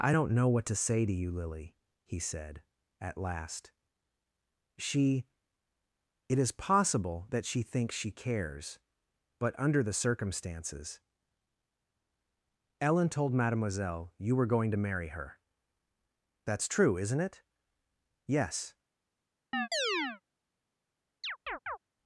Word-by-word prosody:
"I 140 +4 +6
don't 155 -7 +4
know 125 +1 +6
what 120 -2 +4
to 110 - -1
say 115 +2 +3
to 100 - 0
you, 90 -1 -2
Lily," 80 -2 -8 0.3
he 90 - -7
said, 75 -2 -5 0.4
at - - -7
last. 85 -3 -6 1.0
"She 135 -3 +2 1.0
it 130 - +3
is 130 -5 +4
possible 100 - +2
that 120 -3 -2
she 125 - 0
thinks 115 +2 -2
she 110 - -3
cares, 95 - -5 0.6
but 120 0 -1
under 145 +1 +4
the 105 -6 -1
circumstances" 90 - -2 1.8
"Ellen 165 +4 +5
told 145 -3 0
Mademoiselle 100 -8 0
you 115 +7 +1
were 130 -1 +4
going 115 -1 +3
to 105 -1 0
marry 90 -4 -2
her. 75 -4 -10 1.1
That's - - 0
true, - - +5
isn't 125 - 0
it?" 190 +2 -4 0.9
"Yes." - - 0
110 Hz, 110 wpm, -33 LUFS, 85-125 Hz, 1.8 s, I